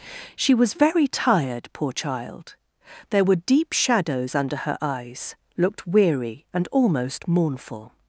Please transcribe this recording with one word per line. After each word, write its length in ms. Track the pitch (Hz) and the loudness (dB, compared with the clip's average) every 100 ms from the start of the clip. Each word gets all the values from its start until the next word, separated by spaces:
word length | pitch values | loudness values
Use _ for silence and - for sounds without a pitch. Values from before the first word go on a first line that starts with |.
| - - - | -16 -18 -18
She 180 | - - | -4 2
was 200 | 240 233 | 4 2
very 340 | - 302 349 285 | 4 2 4 0
tired, 600 | - - 190 135 120 - | 0 2 2 0 -6 -10
poor 200 | - 139 | -6 -6
child; 640 | - 151 131 127 - - - _ _ - - - | -4 -6 -6 -8 -14 -18 -20 _ _ -20 -20 0
there 140 | 202 | 2
were 120 | 190 180 | 4 2
deep 360 | - 269 330 | 4 2 2
shadows 640 | - - 226 170 131 127 | -2 0 0 0 -4 -2
under 220 | 147 135 139 | -2 -2 -4
her 220 | - - | -6 -4
eyes 560 | 147 131 120 123 - - _ - | -4 -6 -10 -14 -16 -16 _ -2
looked 300 | 180 - 175 | -2 -2 0
weary 600 | 202 185 139 120 120 _ | 4 4 2 -4 -8 _
and 140 | 180 175 | -4 0
almost 560 | 269 240 139 127 - - | 2 2 2 -2 -6 0
mournful. 640 | 175 160 131 - 110 110 _ | 2 2 -2 -10 -14 -14 _